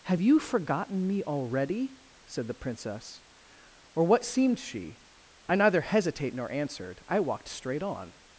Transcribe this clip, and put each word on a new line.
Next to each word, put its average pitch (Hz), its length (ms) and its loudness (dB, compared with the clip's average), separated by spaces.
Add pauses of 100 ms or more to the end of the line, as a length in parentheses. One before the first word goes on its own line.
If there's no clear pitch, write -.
"Have 180 180 2
you 269 200 6
forgotten 185 640 -2
me 196 180 0
already?" 143 720 -2 (300)
said 117 220 -6
the 117 60 -4
princess 113 680 -8 (760)
or 160 80 4
what 214 200 6
seemed 254 360 2
she. - 400 -10 (480)
I 180 80 4
neither 185 260 6
hesitate 165 520 0
nor 123 160 -6
answered; 127 580 -8
I 190 120 0
walked 131 280 -4
straight 135 340 -6
on. 92 320 -8 (240)